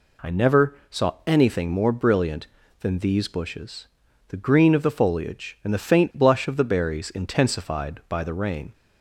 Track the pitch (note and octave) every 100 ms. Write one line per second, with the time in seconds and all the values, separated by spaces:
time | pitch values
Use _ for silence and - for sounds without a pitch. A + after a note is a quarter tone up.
0 | _ _ E2 F2 B2 C#3 C#3 - _ -
1 | F#2 - - D#3 A#2+ G2 E2+ F2+ A2+ A#2
2 | B2 G2+ E2+ D#2 - _ _ _ G2+ F#2
3 | G2 G2+ G2+ F#2 E2 - F2 - - _
4 | _ _ _ - - D3+ D#3+ D#3 D3+ -
5 | G2 E2+ D#2 - - - G2+ G#2 - E3+
6 | E3+ C#3+ C3 B2+ - C#3 B2 F#2 E2 D#2
7 | - G2 F2+ - C3 - - D#2 C#2+ D#2+
8 | _ E2+ E2 E2 G2+ D#2+ B1 _ _ _